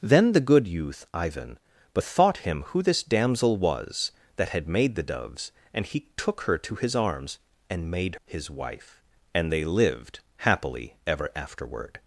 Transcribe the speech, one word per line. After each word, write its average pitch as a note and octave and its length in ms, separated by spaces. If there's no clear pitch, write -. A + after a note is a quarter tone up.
Then F3 280
the G3+ 100
good C3 260
youth D#2+ 460
Ivan C#2 460
bethought - 440
him D2+ 260
who - 180
this F#3 220
damsel A#2 540
was D2+ 540
that F#2 140
had D#2+ 180
made A2 280
the D2+ 100
doves, B1 480
and G#2 100
he - 320
took - 260
her F2 140
to - 200
his B2 200
arms E2 420
and E2 220
made F2+ 340
his D#2 260
wife, C2+ 480
and E2 200
they D#2 100
lived D#2+ 560
happily C2 560
ever D2 260
afterward. B1 760